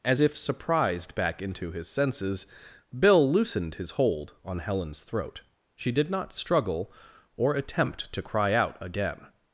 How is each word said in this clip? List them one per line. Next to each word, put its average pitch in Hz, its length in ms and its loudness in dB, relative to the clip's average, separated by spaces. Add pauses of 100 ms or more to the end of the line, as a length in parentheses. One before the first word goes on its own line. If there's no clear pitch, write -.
As 127 180 2
if 147 180 4
surprised 127 760 0
back 87 280 -2
into 92 300 -6
his 82 180 -6
senses, 98 560 0 (520)
"Bill" 170 320 6
loosened 123 440 0
his - 180 -8
hold 87 420 0 (100)
on 92 160 -6
Helen's 87 440 -4
throat. - 380 -6 (340)
She - 160 -2
did 147 180 0
not 190 220 -4
struggle 98 600 -2 (440)
or 139 200 2
attempt - 580 -4
to - 80 -4
cry 104 320 0
out 110 280 0
again. 92 440 -4 (280)